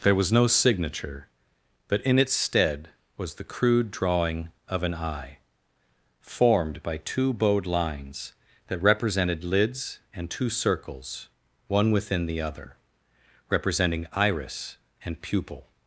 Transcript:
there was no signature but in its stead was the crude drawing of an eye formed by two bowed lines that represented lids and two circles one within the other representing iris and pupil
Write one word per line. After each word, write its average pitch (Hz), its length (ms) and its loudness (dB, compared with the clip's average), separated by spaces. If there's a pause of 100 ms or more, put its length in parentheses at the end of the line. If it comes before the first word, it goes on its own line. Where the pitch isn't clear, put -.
there 101 120 6
was 92 160 2
no 120 160 6
signature 80 800 0 (600)
but - 140 0
in 131 160 2
its 131 160 2
stead 80 560 0 (280)
was 90 180 -8
the - 80 -12
crude 120 480 0
drawing 85 580 0 (180)
of 92 140 -2
an 87 140 -2
eye 73 420 -6 (840)
formed 92 600 2
by 80 160 -4
two 131 360 -2
bowed 101 340 2
lines 78 680 -4 (340)
that 90 140 -6
represented 92 600 2
lids 104 560 0 (160)
and 85 160 -6
two 123 200 -2
circles - 800 -4 (360)
one 101 240 4
within 95 380 0
the 80 120 -4
other 78 360 -8 (760)
representing 85 640 0
iris 95 640 -2 (260)
and 80 160 -6
pupil - 480 -4 (180)